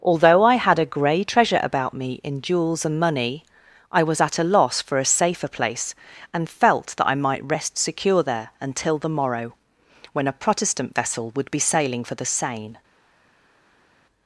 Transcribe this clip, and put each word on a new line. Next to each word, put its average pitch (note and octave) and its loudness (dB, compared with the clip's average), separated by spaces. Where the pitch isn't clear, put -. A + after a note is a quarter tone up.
Although E3+ 6
I A#3+ 6
had F#3 4
a D#3+ 2
grey D3 0
treasure A3+ 2
about - -2
me B2+ -8
in C#3+ -6
jewels E3 -2
and D#3 -2
money, C#3+ -2
I E3 2
was D#3 0
at D#3+ 2
a E3+ 0
loss E3 2
for - -2
a C3 0
safer F3 0
place A#2+ -4
and E3 -4
felt - 2
that - 2
I C3+ 2
might C#3 -2
rest - -4
secure F3+ 0
there A#2 -4
until C#3+ -2
the D3+ -4
morrow, B2 -4
when C#3 0
a C3+ -2
Protestant - -2
vessel A#2 -2
would C3+ -4
be D3 -4
sailing C3 0
for C#3+ -8
the B2+ -8
Seine. A2+ -6